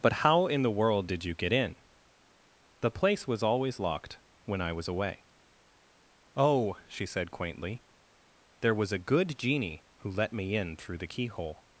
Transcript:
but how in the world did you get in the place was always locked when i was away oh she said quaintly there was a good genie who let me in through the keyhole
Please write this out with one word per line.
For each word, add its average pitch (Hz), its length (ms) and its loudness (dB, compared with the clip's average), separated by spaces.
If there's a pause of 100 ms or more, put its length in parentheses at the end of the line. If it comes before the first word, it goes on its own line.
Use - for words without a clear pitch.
but 113 120 4
how 165 340 4
in 143 160 2
the 120 80 4
world 104 360 2
did 90 160 -4
you 87 100 -2
get 87 200 0
in 117 220 0 (1040)
the 117 100 2
place 196 360 0
was 113 160 0
always 123 360 2
locked 85 380 -4 (280)
when 98 160 -2
i 82 120 0
was 82 140 -4
away 92 380 -4 (1080)
oh 135 420 2 (100)
she - 180 -6
said 90 240 -4
quaintly 87 540 -8 (760)
there 117 120 4
was 104 180 0
a 101 60 0
good 147 400 0
genie 123 480 -2 (120)
who - 120 -6
let 101 240 -2
me 101 220 -2
in 87 220 -2
through 87 200 -8
the 87 100 -6
keyhole 92 560 -6 (160)